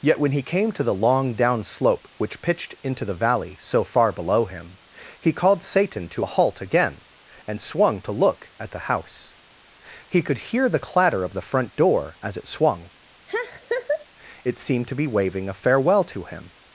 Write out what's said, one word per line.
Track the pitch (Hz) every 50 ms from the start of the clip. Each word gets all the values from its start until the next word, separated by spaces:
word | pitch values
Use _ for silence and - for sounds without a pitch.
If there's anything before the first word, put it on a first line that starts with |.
| -
Yet | 147 151 -
when | 147 139
he | 135 143
came | 127 - - 185 214 226
to | - - 135
the | 113 101
long | 95 107 120 131 135 135 131 113
down | 104 123 123 123 113 101
slope | - - - 131 117 98 - - - -
which | - 110 107 - -
pitched | - 170 170 - - - - -
into | - 135 131 - 120
the | 101 92
valley | 87 113 117 123 110 85 85 80 -
so | - - - 117 104
far | - - 127 117 107
below | 90 - 85 85 101 113 113
him, | 90 92 85 85 85 92 - - - - - - - - -
he | - 165
called | 147 - 175 190 202 170
Satan | - - - 196 208 202 - 104 87 -
to | - -
a | 110 -
halt | - - 175 113 - -
again, | 98 95 - 175 165 95 69 - - - - - - - - - - -
and | 107 104
swung | - - - 160 208 175 110 95
to | - -
look | 101 117 180 - - - - - - -
at | 110 -
the | - 82 - -
house. | 127 98 - - - - - - - - - - - - - - - - - - - - - -
He | - 175
could | - - 139 - - -
hear | - 247 269 240
the | 160 151
clatter | - - - 180 185 175 123 95
of | 90 87 92
the | 95 -
front | - - 131 127 107 -
door | - 160 185 139 92 71 76 - - -
as | 104 92
it | - - -
swung; | - - 156 151 104 87 85 90 - - - - - - - - - 466 480 - - - - - 466 508 - - 605 622 - - - - - - - - -
it | 127 123 -
seemed | - - 135 120 120 -
to | 135
be | 131 151
waving | 143 110 104 98 95 87 95 95 95
a | 95
farewell | - - 131 127 139 131 165 196 202 180
to | - - 101 87
him. | - - 80 - 92 - - - -